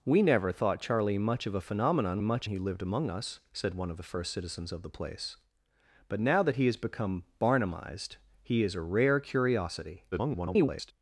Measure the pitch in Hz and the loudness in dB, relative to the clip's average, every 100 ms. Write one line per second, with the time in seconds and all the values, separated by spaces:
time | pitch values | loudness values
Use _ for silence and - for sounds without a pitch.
0 | - 170 190 117 92 - 107 85 - 117 | 4 4 6 4 2 2 0 0 0 2
1 | 104 101 107 120 110 98 - 104 127 170 | 2 2 0 0 -2 -4 -2 0 2 2
2 | 98 95 104 117 107 95 95 92 92 113 | 0 0 0 -2 -2 -4 -4 -4 -2 -2
3 | 147 90 - - _ - 101 90 90 82 | -2 -4 -8 -12 _ -4 -4 -2 -6 -6
4 | 87 90 87 - 87 - 85 85 85 - | -6 -6 -4 -6 -6 -8 -8 -10 -10 -8
5 | 80 78 - - _ _ _ _ _ _ | -10 -8 -12 -12 _ _ _ _ _ _
6 | _ 101 120 180 165 123 127 113 113 - | _ 0 2 4 4 4 2 2 -6 -2
7 | 104 92 - _ 110 131 98 82 - 80 | -2 -2 -6 _ 2 4 2 -4 -10 -12
8 | - - _ _ - 117 101 87 82 101 | -12 -16 _ _ -2 2 2 0 -2 2
9 | 135 139 139 131 127 117 85 - 80 82 | 4 2 0 0 2 2 -2 -6 -12 -14
10 | _ 92 151 107 87 95 147 - - _ | _ -2 0 0 0 2 2 0 -12 _